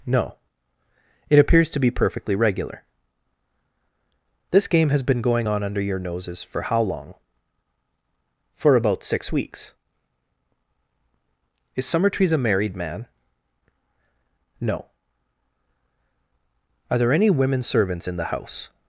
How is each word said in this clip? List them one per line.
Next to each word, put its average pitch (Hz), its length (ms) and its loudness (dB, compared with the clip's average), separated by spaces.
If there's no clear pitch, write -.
'No. 120 300 0
It 147 100 8
appears 165 320 4
to - 80 -2
be 127 120 4
perfectly 101 440 -2
regular.' 101 480 -2
'This 196 160 4
game 160 220 2
has 139 140 0
been 123 180 0
going 117 260 0
on 104 180 -2
under 101 180 -4
your 98 180 -2
noses 90 440 -6
for 85 200 -6
how 113 180 0
long?' 80 340 -4
'For 143 200 4
about 110 280 0
six - 300 -4
weeks.' - 400 -6
'Is 131 120 -2
Summertrees 185 460 2
a 160 40 2
married 104 400 0
man?' 87 300 -8
'No.' 107 260 -4
'Are 127 100 -2
there 120 140 2
any 202 180 4
women 135 320 0
servants 92 460 0
in 90 100 -4
the 85 80 -4
house?' - 440 -8